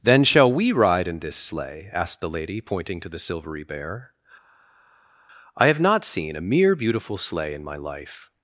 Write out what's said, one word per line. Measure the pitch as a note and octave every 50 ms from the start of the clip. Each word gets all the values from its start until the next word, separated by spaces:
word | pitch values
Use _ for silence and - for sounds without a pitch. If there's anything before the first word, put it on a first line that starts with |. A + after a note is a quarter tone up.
| -
"Then | A#2 B2+ C3+ C#3+
shall | - - D#3 C3+ B2
we | B2 D#3+ A3 B3
ride | A3+ C3 G#2+ F#2 F2 F#2 F2+
in | F2 E2+ E2
this | D#2+ D2+ -
sleigh?" | - - - E2 D#2 C#2 C2+ C#2+ D#2 F2 G2+ -
asked | F2 E2+ E2+ - _
the | F#2 E2
lady, | D#2+ E2 D#2 D#2 F#2+ A2
pointing | - - G#2 F#2 E2 - F#2+ E2+
to | - F2
the | E2 E2
silvery | - - F2 E2 D#2 D#2+ D#2 D2+ D2+
bear. | D2+ D2 D2 D2 D#2 G2 B2 B2+ _ _ _ _ _ - - _ _ _ _ _ _ _ _ _ _ _ _ _ _ _ _ _ _ - - - - _
"I | - B2
have | C#3+ D#3 D3+
not | E3 F#3+ G#3+ G#3 G#3
seen | - - F#2 D#2+ D#2 D#2
a | D#2
mere | E2+ F#2+ B2+ F3 F#3+ F#3+ G3
beautiful | D3+ A#2 A2+ A2 A2+ - - G#2
sleigh | F#2+ - - - E2 D#2 D2+ D2
in | D2 D2
my | D2 D2
life." | D2 C#2+ D2 C#2+ D2 C#2+ - - - - _ _ _